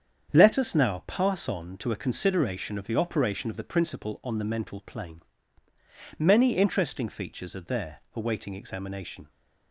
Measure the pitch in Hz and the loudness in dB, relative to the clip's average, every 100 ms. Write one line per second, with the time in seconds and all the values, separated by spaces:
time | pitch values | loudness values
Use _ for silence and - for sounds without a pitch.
0 | _ _ _ 147 208 - 262 160 120 90 | _ _ _ 8 8 6 0 2 2 0
1 | - - 190 185 - 92 85 95 123 107 | -6 -2 0 0 -4 -4 -6 -6 -4 -2
2 | 131 117 196 180 117 92 - 101 98 117 | -2 0 0 2 0 -2 -6 -6 -2 0
3 | 170 156 113 98 113 104 - 170 170 110 | 0 0 0 0 -4 -6 -2 0 0 -2
4 | 110 107 131 110 107 113 107 98 - 120 | -6 -4 -4 -2 -2 -2 -4 -10 -10 -10
5 | 87 80 _ _ _ _ _ _ _ - | -10 -12 _ _ _ _ _ _ _ -20
6 | - - 160 220 254 196 196 - 160 - | -20 0 4 6 6 4 2 2 -2 -2
7 | 117 - 90 - 90 98 90 123 82 78 | -6 -4 -8 -6 -8 -8 -4 -4 -4 -12
8 | _ - 110 110 - 98 - 95 98 98 | _ -6 -2 -4 -4 -8 -6 -8 -6 -6
9 | 92 - 73 _ _ _ _ | -8 -12 -16 _ _ _ _